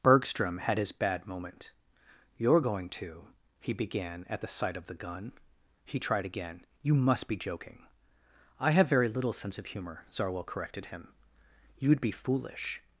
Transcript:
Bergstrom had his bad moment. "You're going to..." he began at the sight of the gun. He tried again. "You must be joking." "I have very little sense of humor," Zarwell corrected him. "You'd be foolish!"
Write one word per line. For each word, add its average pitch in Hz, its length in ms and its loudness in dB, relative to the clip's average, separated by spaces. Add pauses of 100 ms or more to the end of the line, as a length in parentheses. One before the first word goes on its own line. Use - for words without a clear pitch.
Bergstrom 127 560 6
had 107 180 0
his 104 140 0
bad 92 360 -2
moment. - 440 -10 (680)
"You're 131 240 6
going 101 300 -2
to..." 85 380 -10 (320)
he 113 140 -4
began 90 560 -6
at 107 120 -6
the 107 80 -6
sight 90 300 -2
of 87 100 -10
the 92 60 -12
gun. 92 400 -10 (500)
He 135 160 -6
tried 101 260 -2
again. 90 400 -8 (160)
"You 147 120 4
must 127 340 4
be 110 80 -2
joking." - 500 -8 (720)
"I 143 120 0
have 170 160 6
very 127 200 6
little 120 260 -2
sense - 240 -4
of 95 100 -8
humor," 87 440 -10
Zarwell 92 340 -2
corrected 90 400 -8
him. - 280 -14 (640)
"You'd 139 240 4
be 113 100 2
foolish!" - 720 -4 (180)